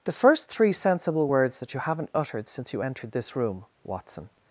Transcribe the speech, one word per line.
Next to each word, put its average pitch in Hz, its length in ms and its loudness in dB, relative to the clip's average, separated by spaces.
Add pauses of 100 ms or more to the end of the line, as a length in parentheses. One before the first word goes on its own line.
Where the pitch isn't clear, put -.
"The 185 80 -2
first 285 380 4
three 214 240 4
sensible 170 560 0
words 131 320 2
that - 140 -12
you 135 80 -6
haven't 160 320 -4
uttered 135 320 -4
since - 260 -8
you 107 100 -4
entered 127 320 -6
this - 220 -4
room, 107 300 -2 (180)
Watson. 92 460 -8 (220)